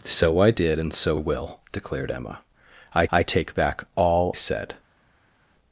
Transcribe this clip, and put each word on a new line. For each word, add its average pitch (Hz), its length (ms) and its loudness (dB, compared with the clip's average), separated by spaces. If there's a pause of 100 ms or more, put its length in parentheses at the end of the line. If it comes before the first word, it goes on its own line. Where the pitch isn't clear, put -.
"So 82 360 2
I 101 100 6
did, 82 300 0
and 80 120 -2
so 78 280 2
will," 76 440 -6 (120)
declared - 400 -8
Emma, - 280 -12 (540)
"I 85 160 2
I 87 120 2
take - 340 0
back 73 300 -2 (100)
all 87 400 2
said. - 420 -4 (960)